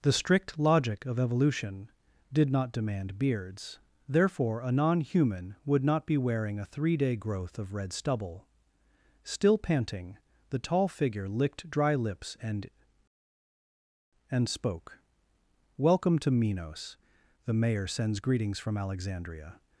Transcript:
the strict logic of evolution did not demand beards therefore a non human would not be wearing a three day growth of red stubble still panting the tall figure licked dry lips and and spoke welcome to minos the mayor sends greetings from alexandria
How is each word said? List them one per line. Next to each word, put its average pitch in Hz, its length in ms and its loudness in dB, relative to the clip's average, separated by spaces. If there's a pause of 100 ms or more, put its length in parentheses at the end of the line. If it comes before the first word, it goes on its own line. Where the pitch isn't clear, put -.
the 143 80 4
strict - 460 0
logic 151 480 2
of 123 140 -2
evolution 120 720 0 (420)
did 147 160 4
not 131 220 0
demand 98 480 -4
beards 101 580 -4 (320)
therefore 135 520 2
a 127 100 -2
non 160 300 4
human 107 640 0
would 139 200 2
not 151 240 0
be 156 100 2
wearing 113 420 0
a 101 60 -6
three 160 320 -2
day 135 180 2
growth 95 440 -6
of 98 160 -8
red 98 180 -6
stubble 101 540 -6 (760)
still 214 360 4
panting 98 580 -2 (320)
the 135 80 -4
tall 180 300 0
figure 104 420 -2
licked 135 400 -2
dry 147 240 2
lips 113 480 -4
and 107 300 -6 (1600)
and 123 180 2
spoke - 480 -6 (800)
welcome 170 400 4
to 147 140 2
minos 98 680 -2 (480)
the 120 80 0
mayor 110 320 2
sends 107 340 -2
greetings 113 380 0
from 107 220 -4
alexandria 90 840 -8 (200)